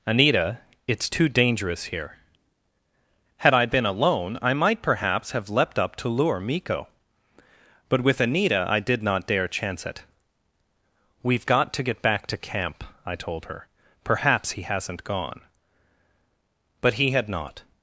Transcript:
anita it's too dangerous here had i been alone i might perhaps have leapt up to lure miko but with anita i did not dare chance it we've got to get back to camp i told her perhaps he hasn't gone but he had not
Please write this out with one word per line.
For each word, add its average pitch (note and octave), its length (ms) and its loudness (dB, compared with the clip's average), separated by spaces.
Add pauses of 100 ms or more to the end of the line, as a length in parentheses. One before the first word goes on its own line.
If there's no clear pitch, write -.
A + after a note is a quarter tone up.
anita A2+ 540 4 (280)
it's - 220 -2
too D#3+ 200 2
dangerous A#2 560 2
here D#2 320 -8 (1200)
had C#3 160 6
i A#2+ 120 4
been A#2+ 200 0
alone G#2 560 0
i B2+ 120 0
might F3+ 280 0
perhaps G#2 500 -2
have G#2 180 -6
leapt A#2+ 280 0
up G2 200 0
to - 120 -6
lure A#2+ 300 -2
miko G#2+ 480 -6 (1000)
but B2+ 120 2
with C3 200 2
anita A#2+ 460 2
i G#2+ 120 2
did A2+ 240 -2
not G2 240 0
dare F#2+ 200 0
chance - 380 -6
it - 180 -10 (1200)
we've B2 240 0
got C3 280 2
to C3 100 -4
get B2 180 -4
back G#2+ 260 0
to G#2+ 100 -6
camp F2+ 460 -6 (220)
i F2+ 100 -6
told E2 300 -8
her - 220 -12 (360)
perhaps A#2 480 2
he G2 120 -8
hasn't F#2 400 -4
gone F2+ 380 -4 (1400)
but B2 140 4
he C3+ 160 2
had B2 180 0
not E2 340 -6 (200)